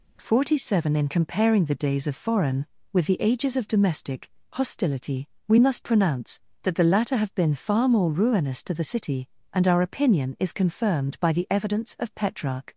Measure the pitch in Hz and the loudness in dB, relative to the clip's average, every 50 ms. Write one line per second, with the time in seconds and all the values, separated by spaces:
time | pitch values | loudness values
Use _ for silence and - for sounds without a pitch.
0 | _ _ _ - - - 220 247 277 - 311 277 - - 202 175 143 151 151 151 | _ _ _ -20 -2 0 2 2 2 2 0 0 0 0 0 0 0 0 0 0
1 | 147 139 - 175 165 - - 196 220 226 220 208 170 139 - - - 139 139 139 | 0 0 0 0 0 0 0 0 2 4 4 2 2 0 -2 -2 0 -2 0 0
2 | 139 156 139 - - 226 233 214 165 135 131 135 143 _ - - - _ - 185 | -2 -4 -6 -4 -4 -2 0 0 0 0 -2 -2 -4 _ -12 -20 -20 _ -2 -2
3 | 160 196 190 - - 214 247 233 - 269 247 269 214 - - 202 202 185 156 - | 0 0 0 0 2 0 0 0 -2 -2 -2 -2 -2 0 0 2 2 2 0 -2
4 | - - 131 131 - _ - - - _ - - 262 - - - - 151 139 131 | -4 -6 -8 -8 -10 _ -20 -20 -20 _ -4 -2 -2 -2 0 -2 -2 -2 -2 -4
5 | - - 139 131 139 _ - - _ - 220 233 247 269 247 - _ - 233 214 | -4 -4 -4 -4 -6 _ -16 -20 _ 4 4 6 6 4 2 -2 _ 0 2 2
6 | 202 165 139 123 - - - - _ - - _ - 185 170 - 170 170 180 214 | 4 2 0 -2 -4 -6 -8 -8 _ -20 -20 _ -4 -2 0 2 2 4 4 2
7 | 240 - 277 214 214 196 _ - 170 156 147 - - - 208 220 247 262 240 214 | 2 0 0 -2 -2 -2 _ 0 0 0 0 -2 -2 -2 0 2 2 2 2 2
8 | 185 165 151 156 208 247 247 185 147 135 131 - - - 165 156 160 - - 226 | 2 0 0 0 0 2 2 0 0 0 -4 -6 -4 -6 -4 -2 -2 -2 -2 -4
9 | - - 139 131 127 _ - - _ _ - 185 175 185 175 175 180 - - - | -4 -4 -4 -4 -6 _ -16 -20 _ _ -2 0 2 4 2 2 0 -2 -2 0
10 | 285 269 202 151 131 131 - _ 190 175 - - 190 175 - - 233 208 175 143 | 2 2 4 2 0 -2 -4 _ -4 -4 0 0 0 0 0 -2 -2 0 0 0
11 | 131 139 - - - 165 151 170 180 _ - 202 - 190 208 214 226 - - - | -2 -4 -4 -2 -2 0 0 0 -2 _ -2 -2 -2 -2 -4 -4 -4 -6 -6 -6
12 | 247 220 _ - 214 196 - - - 135 131 131 - - _ | -8 -10 _ -4 -4 -4 -4 -4 -6 -4 -4 -6 -8 -12 _